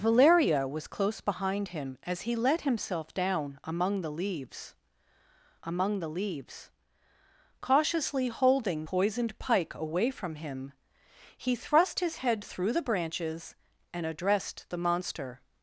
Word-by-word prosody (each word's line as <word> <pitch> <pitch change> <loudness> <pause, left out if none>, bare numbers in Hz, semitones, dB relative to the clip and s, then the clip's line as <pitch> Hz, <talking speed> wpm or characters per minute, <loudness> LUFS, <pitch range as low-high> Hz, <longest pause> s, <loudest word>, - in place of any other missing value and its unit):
Valeria 230 - +7
was 150 +3 -6
close 205 +2 -2
behind 195 0 -1
him 145 -7 -6
as 180 0 -4
he 235 +1 -1
let 260 +8 +2
himself 200 - -2
down 155 -7 -1
among 180 +4 0
the 160 -3 -4
leaves 165 -4 -5 0.9
among 185 +4 0
the 165 - -4
leaves. 175 -3 -6 0.9
Cautiously 280 -2 +3
holding 230 - +2
poisoned 205 +7 0
pike 205 -9 +1
away 170 - 0
from 180 -11 -6
him, 140 -3 -8 0.6
he 250 -1 0
thrust 310 +10 +3
his 345 -2 -1
head 230 -5 0
through 195 +4 -2
the 335 - +1
branches 165 -6 -3 0.4
and 175 -1 -4
addressed 185 +5 -1
the 175 - -3
monster. 175 -7 -2
185 Hz, 130 wpm, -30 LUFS, 160-235 Hz, 0.9 s, Valeria